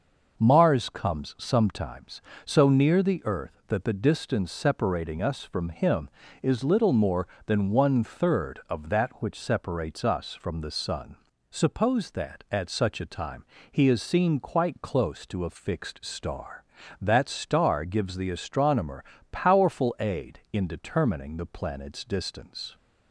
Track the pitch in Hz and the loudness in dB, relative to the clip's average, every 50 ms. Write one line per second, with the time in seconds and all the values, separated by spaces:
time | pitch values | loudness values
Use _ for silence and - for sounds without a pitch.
0 | _ _ _ _ _ _ _ _ 110 117 135 160 170 165 143 123 - - - - | _ _ _ _ _ _ _ _ 4 6 8 8 8 6 6 2 0 -4 -10 -4
1 | - 95 82 76 73 - - - - - - 120 110 98 - - - - 60 62 | -4 -2 -2 -2 -6 -12 -14 -14 -4 0 2 2 2 2 0 -4 -10 -10 -10 -16
2 | - - - - _ - - - - - - 160 143 139 139 135 139 151 170 190 | -18 -20 -20 -20 _ -20 -20 -18 -14 0 4 6 6 6 6 6 6 6 4 4
3 | 185 196 185 - - 110 98 82 67 - _ _ _ _ 110 95 - - 104 98 | 2 2 0 -2 -2 -4 -4 -4 -6 -12 _ _ _ _ -4 -2 0 -2 -2 2
4 | 104 139 160 - - - 135 107 90 85 - - - 143 139 - 117 98 90 85 | 2 2 2 2 -2 -2 -2 -2 -2 -2 -6 -2 0 -2 0 2 0 0 0 -2
5 | 82 78 78 80 98 127 143 - - - - 92 87 82 80 - 185 180 127 82 | -4 -4 -4 -2 -2 -4 -4 -4 -12 -6 -4 -4 -4 -4 -4 -2 0 0 0 0
6 | 76 - _ _ - - - - - 135 131 117 131 139 185 220 226 190 135 113 | -4 -10 _ _ -20 -20 -16 -4 0 0 0 0 2 0 2 2 4 4 4 4
7 | 107 98 90 90 90 - - - - - 107 104 98 98 104 123 143 143 135 123 | 4 4 2 0 -2 -6 -10 -16 -2 0 0 0 2 2 2 4 4 4 2 2
8 | 110 - - - 175 180 156 101 76 67 64 - - - 87 78 76 80 101 107 | 0 -2 -4 -2 0 0 2 0 -2 -6 -10 -14 -8 -8 -8 -8 -4 -2 0 0
9 | 120 - - - - 101 - - - - 117 101 - 98 87 82 82 80 - - | 0 -2 -4 -6 -6 -6 -6 -8 -4 -4 -4 -2 -2 -4 -4 -4 -4 -6 -6 -4
10 | - 117 95 71 - - - - - 92 80 80 78 76 - - - - 87 71 | -2 -2 -2 -2 -4 -10 -16 -8 -8 -6 -6 -4 -6 -6 -8 -6 -4 -4 -6 -6
11 | 64 - - _ _ _ _ _ _ _ - - - 151 _ - 214 247 262 240 | -6 -14 -20 _ _ _ _ _ _ _ -2 0 0 0 _ 0 0 2 2 0
12 | 180 - - 101 78 71 - - - _ - 101 92 - - - 127 107 - - | -2 -4 -6 -6 -6 -6 -8 -20 -8 _ -4 -4 -4 -4 -2 0 0 0 0 -4
13 | 87 - - - 85 71 64 - - _ - - - _ - - 139 135 123 107 | -12 -10 -8 -8 -8 -8 -8 -12 -18 _ -20 -20 -20 _ 2 4 4 4 4 2
14 | - - - 175 180 170 156 131 - - - 170 170 180 135 - - - - 131 | 0 0 2 2 4 4 2 0 -2 -2 -2 0 0 0 -4 -8 -12 -2 0 0
15 | 110 80 - - - _ - 90 87 82 - - _ - 90 - - - - - | 0 0 -4 -10 -12 _ -4 -4 -4 -4 -6 -6 _ -4 -4 -4 -6 -14 -14 -14
16 | - - - - - 85 69 - - - - - _ _ _ - - - - _ | -14 -14 -12 -8 -6 -6 -6 -6 -10 -14 -16 -18 _ _ _ -20 -20 -20 -14 _
17 | 98 92 110 127 143 - - - - _ - 160 175 131 80 73 80 90 95 107 | 0 2 2 2 2 0 -8 -12 -6 _ 0 2 2 2 0 -2 -4 -2 -2 -2
18 | 101 90 90 92 92 92 87 - - - - 135 139 151 147 113 85 73 67 69 | -2 -2 -4 -4 -4 -4 -4 -6 -8 -6 -2 0 2 2 2 0 -2 -4 -8 -12
19 | - - - - _ _ - - - 180 190 196 190 175 - - - - - - | -16 -20 -20 -20 _ _ -10 0 2 4 4 6 4 2 2 0 -2 -2 0 -2
20 | 107 107 92 76 65 - - - _ _ - 104 95 82 85 82 - - - 160 | -2 -2 -2 -4 -6 -10 -16 -20 _ _ -2 -2 -2 -2 -4 -10 -12 -4 0 0
21 | 156 120 85 71 67 73 78 80 85 - - - - 80 71 69 69 71 - - | 2 2 0 -2 -6 -8 -8 -8 -8 -8 -8 -6 -6 -6 -6 -6 -10 -12 -12 -14
22 | - - 101 95 - - - - - - _ - - - - _ _ _ _ _ | -8 -4 -4 -4 -4 -6 -12 -14 -18 -16 _ -14 -14 -14 -16 _ _ _ _ _
23 | _ _ | _ _